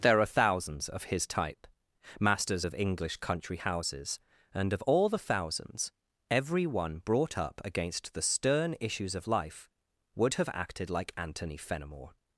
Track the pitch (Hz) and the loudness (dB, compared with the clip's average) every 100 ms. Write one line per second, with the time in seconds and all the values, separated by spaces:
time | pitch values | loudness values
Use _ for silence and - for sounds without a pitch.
0 | 127 110 107 - 110 92 82 73 - 82 | 8 8 6 4 4 4 -2 -8 -8 -8
1 | - 92 - - 78 - - _ _ _ | -2 -2 0 -2 -2 -6 -20 _ _ _
2 | - - 104 101 - 92 87 - 98 90 | -20 2 4 4 0 0 -2 0 0 0
3 | 82 - - 87 - 87 98 87 82 69 | -2 -4 -2 -4 -2 -4 -2 -2 -4 -6
4 | 71 - _ _ _ 95 98 98 - 160 | -8 -10 _ _ _ -2 0 0 4 4
5 | 208 214 - 101 82 - - - - _ | 4 0 0 -2 0 -6 -8 -8 -8 _
6 | _ _ _ 120 143 180 170 107 82 78 | _ _ _ 0 2 0 2 0 -2 -4
7 | - 117 156 - 76 - 101 - 87 - | 2 2 2 -2 -4 -4 -4 -2 -2 -4
8 | - - - - 131 147 165 - 110 - | -8 -4 -2 2 2 2 2 -2 -4 -4
9 | 98 92 107 110 78 - - _ _ _ | -4 -4 0 0 0 -10 -20 _ _ _
10 | _ - 123 - 170 90 90 - 90 87 | _ 2 2 4 -2 -2 -6 -6 -2 -2
11 | 92 - 82 78 85 76 - 80 73 73 | -4 -6 -6 -6 -8 -8 -6 -6 -6 -14
12 | 65 _ _ | -16 _ _